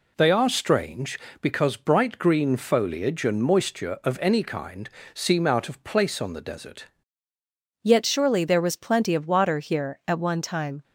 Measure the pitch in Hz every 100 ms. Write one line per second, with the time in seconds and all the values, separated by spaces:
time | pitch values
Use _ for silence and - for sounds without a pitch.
0 | _ - 156 196 254 - - 131 78 76
1 | 139 - - - 147 - 147 - - 160
2 | 247 - 175 156 139 127 - 131 98 80
3 | 107 165 120 107 131 190 - - 87 95
4 | 135 131 180 226 - 87 76 92 107 -
5 | - - - 175 165 120 - - - 214
6 | 202 - 98 78 78 - - - - _
7 | _ _ _ _ _ _ _ _ 214 226
8 | - - 285 208 165 175 170 - - 226
9 | 220 160 156 180 190 151 - 156 139 139
10 | - 170 175 165 - 165 147 143 _